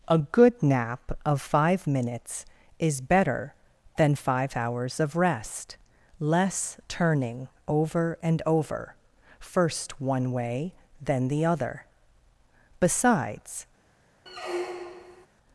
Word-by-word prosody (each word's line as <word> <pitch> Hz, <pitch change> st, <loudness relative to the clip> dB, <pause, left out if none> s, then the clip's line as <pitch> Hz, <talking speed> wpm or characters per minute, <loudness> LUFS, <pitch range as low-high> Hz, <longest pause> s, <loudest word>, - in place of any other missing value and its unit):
A 165 Hz, -, +5 dB
good 240 Hz, +11 st, +6 dB
nap 125 Hz, -4 st, +1 dB
of 145 Hz, -2 st, +1 dB
five 170 Hz, +6 st, +2 dB
minutes 125 Hz, -5 st, -3 dB, 0.3 s
is 155 Hz, -5 st, 0 dB
better 155 Hz, -1 st, +2 dB, 0.4 s
than 150 Hz, -3 st, +5 dB
five 135 Hz, -1 st, -1 dB
hours 120 Hz, +3 st, -3 dB
of 155 Hz, 0 st, 0 dB
rest 170 Hz, -11 st, -1 dB, 0.4 s
less 175 Hz, +5 st, +1 dB
turning 130 Hz, -7 st, 0 dB, 0.2 s
over 160 Hz, +2 st, 0 dB
and 165 Hz, -1 st, +1 dB
over, 160 Hz, -2 st, -1 dB, 0.4 s
first 170 Hz, -4 st, -1 dB
one 130 Hz, -1 st, -1 dB
way, 125 Hz, +8 st, -4 dB, 0.3 s
then 135 Hz, -3 st, -1 dB
the 150 Hz, +4 st, 0 dB
other. 170 Hz, -1 st, -1 dB, 0.9 s
Besides 235 Hz, +7 st, +1 dB
150 Hz, 95 wpm, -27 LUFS, 130-165 Hz, 0.9 s, good